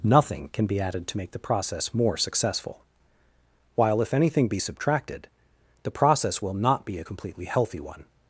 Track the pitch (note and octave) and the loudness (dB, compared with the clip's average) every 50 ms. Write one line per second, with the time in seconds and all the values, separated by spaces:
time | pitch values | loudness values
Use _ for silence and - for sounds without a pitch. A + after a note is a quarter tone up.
0 | - G#2+ A#2+ D3+ D3 - - D2 D2 - - - A2 G2 G2+ G2 F#2+ F#2 F2+ F#2 | 6 8 8 8 6 6 -6 -10 -10 -8 -2 -2 0 0 0 -2 -2 -2 -4 -6
1 | F2 - - G#2 F#2 - - - - - A#2+ G2+ F#2 - - E2 - - - A2+ | -8 -6 -6 -6 -8 -8 -12 -14 -2 -2 0 0 0 -4 -6 -6 -6 -2 0 2
2 | A#2+ A2 D#2+ - - - - - - G#2+ - - - - - - _ _ _ _ | 2 2 2 0 -4 -2 0 0 0 0 -2 -2 -8 -8 -12 -12 _ _ _ _
3 | _ _ _ _ _ _ _ _ _ _ _ _ _ _ _ - A2+ A2 G#2+ A2 | _ _ _ _ _ _ _ _ _ _ _ _ _ _ _ 2 2 4 4 0
4 | A#2 - - C3+ E3 D#3+ - D3+ B2+ G#2 G#2 F#2+ - - D#2 - - D3 D3+ C#3 | 0 0 2 2 2 2 4 2 2 2 0 -4 -4 -6 -8 -4 -2 0 0 0
5 | - - C#2+ - - _ _ _ _ _ _ _ _ _ _ _ _ - - - | -2 -8 -12 -12 -14 _ _ _ _ _ _ _ _ _ _ _ _ -8 0 4
6 | C#3+ C#3+ D#3 - - G2 E2+ - G#2+ F#2 F#2+ G2 G#2+ B2+ C3+ - - - G2 E2+ | 4 4 6 4 2 -4 -4 -4 -6 -4 -4 0 2 2 2 0 -2 -8 -8 -8
7 | D#2 - G2 - - F#2+ - - F2+ - - B2+ A#2+ - - E2 C#2+ - - - | -8 -10 -12 -10 -10 -12 -10 -10 -10 -2 0 0 0 0 -4 -12 -12 -12 -14 -16
8 | D2 _ _ _ _ | -20 _ _ _ _